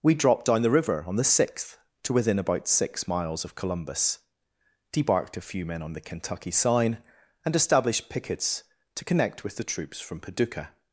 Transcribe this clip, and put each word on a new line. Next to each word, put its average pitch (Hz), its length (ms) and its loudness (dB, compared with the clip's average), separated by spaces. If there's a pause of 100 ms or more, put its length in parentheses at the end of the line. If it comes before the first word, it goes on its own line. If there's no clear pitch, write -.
We 156 120 6
dropped 139 300 4
down 113 180 4
the 117 80 4
river 113 340 2
on 90 100 -4
the 117 80 0
sixth - 540 0 (260)
to - 100 -2
within 110 260 4
about 90 280 0
six - 400 0
miles 82 380 -2
of - 80 -12
Columbus, 87 680 -2 (720)
debarked 104 460 0
a 90 40 -8
few 92 220 -6
men 82 200 -6
on 80 100 -8
the 78 80 -8
Kentucky - 480 -8
sign 117 480 2 (480)
and 160 100 0
established 131 540 2
pickets - 540 -4 (320)
to - 100 -10
connect 135 380 0
with - 160 -6
the - 80 -6
troops - 340 -8
from - 220 -10
Paducah. 95 500 -2 (220)